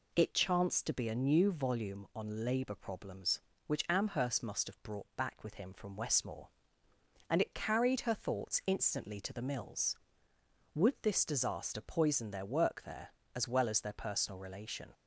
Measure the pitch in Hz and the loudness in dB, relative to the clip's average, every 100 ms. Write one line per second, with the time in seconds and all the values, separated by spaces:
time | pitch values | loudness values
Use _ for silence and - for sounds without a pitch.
0 | _ - - - - 180 180 - - - | _ 2 2 2 4 4 4 0 -2 -2
1 | 113 113 135 156 202 160 135 120 104 98 | 0 2 6 6 6 4 0 0 -2 -6
2 | 98 110 107 107 117 131 127 104 - 95 | -8 -6 -4 -2 0 0 -2 -6 -6 -8
3 | 98 95 95 - _ _ - 151 - 180 | -8 -6 -4 -4 _ _ -4 -2 2 2
4 | 214 156 123 - 113 98 - - - 104 | 2 0 0 0 -2 -4 -6 -8 -6 -6
5 | - - 127 - 107 - 95 90 101 98 | -6 -4 -4 -4 -12 -8 -12 -10 -10 -6
6 | 120 - 98 73 - _ _ _ _ _ | 2 2 2 -10 -12 _ _ _ _ _
7 | _ _ - 170 190 - - 220 247 254 | _ _ -2 0 0 -2 0 2 4 2
8 | - 214 - 104 - - - 190 - 127 | 0 0 0 -2 -2 -2 0 2 2 -2
9 | 104 104 - 117 127 135 80 - - - | -4 -6 -6 -4 -2 -4 -6 -4 -4 -4
10 | _ _ _ _ _ _ _ 151 202 - | _ _ _ _ _ _ _ 4 4 4
11 | 220 - - 139 117 95 - 113 - - | 0 0 0 0 0 -2 -4 -8 -4 2
12 | 156 143 110 98 98 143 - - - - | 2 2 -2 -6 -2 2 2 0 -10 -10
13 | 165 _ _ 127 123 127 120 107 107 - | -12 _ _ -6 0 2 2 0 -2 -4
14 | 110 101 - 95 95 95 107 - - - | -4 -2 -2 -4 -8 -8 -8 -10 -10 -16